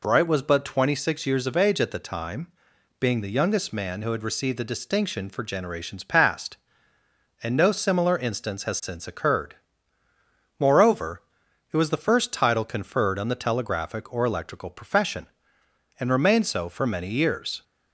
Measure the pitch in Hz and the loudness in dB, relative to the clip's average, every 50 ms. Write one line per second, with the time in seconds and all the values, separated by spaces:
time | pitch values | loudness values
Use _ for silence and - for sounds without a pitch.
0 | - 101 113 135 170 165 160 143 127 - 143 139 139 - - 135 131 139 147 135 | 2 4 4 4 4 4 2 0 4 2 2 2 2 -2 0 2 2 2 2 0
1 | - 160 156 - - 135 135 131 123 131 123 170 196 208 196 - 123 - - 92 | -2 -4 -4 -2 -2 0 0 0 0 0 0 2 2 2 2 2 0 -2 -2 -10
2 | - - 98 85 82 82 90 127 170 - _ _ _ _ _ _ _ _ _ _ | -8 -6 -6 -6 -6 -6 -6 -8 -10 -12 _ _ _ _ _ _ _ _ _ _
3 | 131 123 123 117 104 98 104 131 156 196 214 208 - - - 104 98 92 90 104 | 0 0 0 0 -2 -2 0 0 2 2 0 -2 -2 -4 -6 -4 -4 -4 -6 -4
4 | 110 117 113 110 107 110 - - - 131 123 117 117 110 120 - - _ - 208 | -4 -4 -4 -4 -4 -6 -6 -4 -4 -4 -4 -4 -4 -6 -6 -8 -4 _ 0 0
5 | 208 - - 101 98 98 - - 113 - 98 95 90 87 85 82 82 - - 92 | 0 -2 -4 -6 -8 -6 -6 -8 -6 -6 -6 -6 -6 -6 -8 -8 -8 -10 -12 -12
6 | - - - 165 151 107 85 - - - - _ _ _ _ _ _ _ _ _ | -8 0 4 4 4 4 2 -2 -12 -16 -16 _ _ _ _ _ _ _ _ _
7 | _ _ _ _ _ _ _ _ - 117 123 135 170 202 202 - - 202 185 180 | _ _ _ _ _ _ _ _ -6 -2 2 4 4 4 2 0 0 0 2 2
8 | 175 175 180 - 120 120 101 - - 110 98 98 - 113 98 - - - 90 85 | 2 2 2 0 -2 -4 -4 -4 -6 -6 -6 -4 -4 -4 -4 -4 -6 -8 -10 -8
9 | - - - - - 151 131 90 73 - - _ _ _ _ _ _ _ _ _ | -10 -12 -10 -2 0 0 0 0 -2 -8 -16 _ _ _ _ _ _ _ _ _
10 | _ _ _ _ _ _ _ _ _ _ _ _ 147 139 139 165 208 233 208 - | _ _ _ _ _ _ _ _ _ _ _ _ 4 6 8 8 8 6 4 0
11 | 85 80 87 - _ _ _ _ _ _ _ _ _ _ - 156 160 147 151 - | -4 -8 -8 -10 _ _ _ _ _ _ _ _ _ _ 0 0 2 2 0 -2
12 | - - 233 247 - - - - 135 120 117 113 110 - - 107 98 - - 127 | 2 2 4 4 2 -2 0 2 2 4 4 2 0 -2 -6 -8 -8 -2 0 2
13 | 110 98 95 95 104 117 123 - - 120 113 123 117 - 95 82 82 - - 110 | 2 2 0 0 -2 -2 -4 -2 0 0 0 0 0 -2 -2 -2 -2 -4 -6 -10
14 | - - - 120 120 120 101 82 82 - - - - 90 - - - - - 196 | -10 -6 -2 0 0 0 0 -2 -6 -8 -12 -12 -12 -12 -12 -14 -8 0 0 0
15 | 202 - - 87 73 _ _ _ _ _ _ _ _ _ _ _ _ _ _ _ | 0 0 -6 -10 -12 _ _ _ _ _ _ _ _ _ _ _ _ _ _ _
16 | 131 123 131 131 147 190 220 233 208 - - 95 85 87 - - 139 123 101 87 | 0 0 2 4 4 4 4 4 2 0 -2 -4 -4 -4 -4 -4 -2 -2 -2 -4
17 | 87 95 110 131 160 156 98 - - - - - _ _ _ _ _ _ | -4 -4 -2 0 0 0 -2 -4 -8 -10 -10 -10 _ _ _ _ _ _